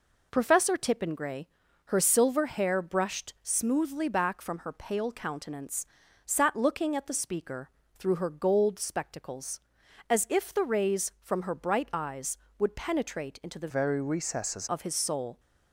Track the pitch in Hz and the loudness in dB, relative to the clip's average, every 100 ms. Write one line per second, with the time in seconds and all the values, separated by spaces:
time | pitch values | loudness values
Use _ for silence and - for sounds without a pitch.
0 | _ _ _ 254 233 339 392 359 - 226 | _ _ _ 0 6 6 6 0 0 0
1 | 170 156 143 131 160 _ _ _ - 196 | 0 -2 -4 -6 -10 _ _ _ 0 2
2 | - - 254 254 302 - 190 185 175 185 | 6 6 6 4 0 0 2 2 0 0
3 | 190 - - - - - 226 277 311 277 | 0 -2 -10 -14 -4 -2 2 2 0 -2
4 | 311 196 180 196 - 170 170 - - 208 | 0 0 0 -2 -8 -6 -8 -12 -6 -4
5 | 233 233 170 143 - 147 139 - - _ | -4 -6 -8 -6 -8 -10 -8 -10 -10 _
6 | _ _ - - 285 226 262 311 311 285 | _ _ -4 2 2 4 0 2 -2 -2
7 | - 269 - 170 - 131 139 _ _ _ | -4 -6 -4 -6 -6 -10 -10 _ _ _
8 | 190 175 180 151 185 202 208 196 - 180 | 0 2 0 0 4 4 4 0 -6 -6
9 | 151 156 - 131 - - _ _ _ - | -6 -12 -12 -10 -10 -12 _ _ _ -20
10 | - 226 - 359 - - 320 214 196 196 | 0 0 2 0 0 -2 2 2 2 0
11 | - _ - 185 185 160 175 208 - 165 | -2 _ -4 -2 -2 -4 0 0 0 -6
12 | 147 135 135 - _ _ 202 - - 330 | -6 -6 -8 -10 _ _ -2 -2 -2 -2
13 | - - 139 - 180 165 156 135 139 143 | -2 -6 -8 -10 -14 -10 -4 0 0 0
14 | 139 165 - 131 101 98 - 170 180 - | 0 -2 -2 -4 -4 -6 -6 -4 -4 -2
15 | - 147 123 123 _ _ _ | -2 -2 -6 -10 _ _ _